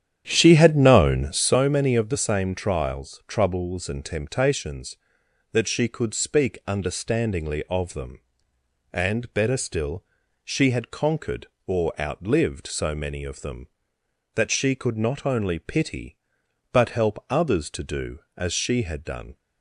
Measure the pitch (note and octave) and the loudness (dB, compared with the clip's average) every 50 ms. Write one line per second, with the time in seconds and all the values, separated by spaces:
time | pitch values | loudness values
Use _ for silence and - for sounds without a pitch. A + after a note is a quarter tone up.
0 | _ _ _ _ _ - - - - E3+ E3+ D3 E3 E3 D3+ D3 C3+ C3 C3 G#2 | _ _ _ _ _ -4 0 6 8 8 10 10 10 8 8 10 10 10 10 10
1 | D2+ C#2 C2 C2 C#2 D2 - - - - - B2 C3+ C#3+ D3 C#3+ C#3 C3+ B2 A#2 | 8 6 4 2 -2 -4 -4 -4 0 2 2 4 4 2 2 2 2 2 2 2
2 | G#2+ G#2 C#3 C#3+ - - G#2+ G2 F#2+ F#2+ F#2 - - G#2+ F#2 E2 D2 C2 C2 C#2 | 0 0 -4 -4 -2 -2 0 0 0 -2 -4 -4 -2 -2 0 0 -2 -2 -4 -8
3 | C2+ - - - _ - - A2+ G2+ F2+ F2+ F2+ F2+ F2+ F#2 F2+ - - D2 C#2 | -10 -14 -18 -20 _ -8 0 0 0 2 0 -4 -4 -4 -6 -8 -8 -8 -8 -8
4 | C#2 - F2 D#2 D2 D2 - - C3 C#3+ C#3 - - D#2 C#2+ C2 B1+ - - _ | -8 -8 -8 -8 -8 -6 -4 0 0 0 0 -2 -6 -10 -10 -10 -14 -16 -18 _
5 | _ _ _ _ _ _ _ _ _ _ - A2+ G#2 - - - - - - - | _ _ _ _ _ _ _ _ _ _ 0 0 0 0 -2 -2 -2 -2 -2 -4
6 | A#2+ A2 - - - - - D3+ C#3+ A#2 - - _ - G2+ G2+ F2+ F2+ - - | -4 -4 -2 -6 -6 0 2 2 2 2 -4 -8 _ -6 -4 -4 -4 -4 -6 -6
7 | - - A2+ A2+ A#2 A2 F#2+ E2+ D#2 D2+ D2+ D2+ - _ F2+ F#2 F2+ F2 - D2 | -4 -2 -2 -2 0 -2 -2 -4 -4 -4 -6 -6 -4 _ -4 -4 -4 -4 -8 -10
8 | B1+ B1 C2 - _ _ _ _ _ _ _ _ _ _ _ _ _ _ - - | -10 -10 -14 -20 _ _ _ _ _ _ _ _ _ _ _ _ _ _ -4 -2
9 | F2+ F#2+ G#2+ A#2 B2 - _ G#2 G#2+ A#2 C3 C3 - - - E2+ D2 C#2+ D#2 - | -2 -2 -2 -4 -6 -4 _ -2 0 0 -2 -4 -6 -6 -4 -4 -4 -4 -6 -10
10 | _ _ _ _ _ _ _ _ _ - - - C#3 C3 A#2+ B2 A#2 _ - - | _ _ _ _ _ _ _ _ _ -10 0 2 2 2 2 0 -4 _ -8 -4
11 | - D3+ D#3+ D#3 - - B1+ A#1+ - _ _ _ _ - F#2 F2+ E2+ D#2 - - | -2 -2 -2 -2 -4 -8 -8 -8 -10 _ _ _ _ -4 -2 0 0 -2 -2 -4
12 | D2 D2 C2 _ E2 G2+ C3 E3 C#3+ E2 C#2 C2 _ - - - F2+ D#2 D2+ D2+ | -6 -6 -6 _ -2 0 0 2 2 0 -4 -8 _ -12 -6 -4 -4 -4 -4 -4
13 | D2 D2 D2 C#2+ C#2 C#2 C2+ - - D2+ B1 B1 B1+ _ _ _ _ _ _ _ | -6 -6 -6 -8 -8 -10 -10 -10 -10 -12 -10 -12 -16 _ _ _ _ _ _ _
14 | _ _ _ _ _ _ _ - G#2+ - - - - C3+ C3 _ - B2+ A2 A2 | _ _ _ _ _ _ _ -4 -2 -2 -2 -2 0 -2 -2 _ -4 -4 -2 0
15 | A2 A2+ C#3 - - C#3+ C3 A2+ G#2 F#2 E2+ D#2+ _ - - D#3 D#3 - - C2 | -2 -2 -2 -4 -4 -2 -2 -2 -2 -2 -4 -4 _ -4 -4 -4 -4 -4 -8 -12
16 | A#1+ B1 _ _ _ _ _ _ _ _ _ _ _ _ - B2+ A#2 - - A#2+ | -12 -14 _ _ _ _ _ _ _ _ _ _ _ _ 2 2 2 2 0 0
17 | A2+ G#2+ - - _ _ B2 D3+ F3 D3 G#2+ E2 D2 - - - D2+ - D2 C#2 | 0 0 -2 -4 _ _ -2 -2 2 2 0 0 0 -6 -10 -12 -8 -6 -6 -6
18 | B1+ A#1+ B1 C2+ _ _ _ - F2+ F2 - - - - B2 B2 G#2+ E2+ D#2 D2 | -6 -8 -12 -16 _ _ _ -6 -6 -4 -4 -4 -2 -2 -2 -2 -2 -4 -8 -8
19 | D2+ - C2+ A#1+ A1 A1+ A#1+ _ _ _ _ _ | -8 -10 -10 -10 -12 -16 -20 _ _ _ _ _